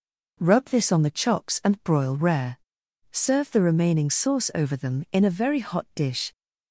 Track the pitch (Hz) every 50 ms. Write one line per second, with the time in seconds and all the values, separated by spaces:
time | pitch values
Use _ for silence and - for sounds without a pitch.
0 | _ _ _ _ _ _ _ _ 180 165 202 254 262 - - 240 - - 185 160
1 | 151 147 _ - - 247 208 - _ - - - - 202 202 - _ - 160 143
2 | 135 131 135 143 160 175 165 139 127 123 123 _ _ _ _ _ _ _ _ _
3 | _ _ - - - - 262 277 294 - - 226 180 170 160 165 170 170 170 160
4 | 147 147 - - - 269 277 269 - - - 170 151 135 143 131 - 127 127 135
5 | 165 _ - 190 202 202 175 180 233 269 302 277 214 - 175 175 - _ _ -
6 | 147 131 127 - - - _ _ _ _ _ _ _ _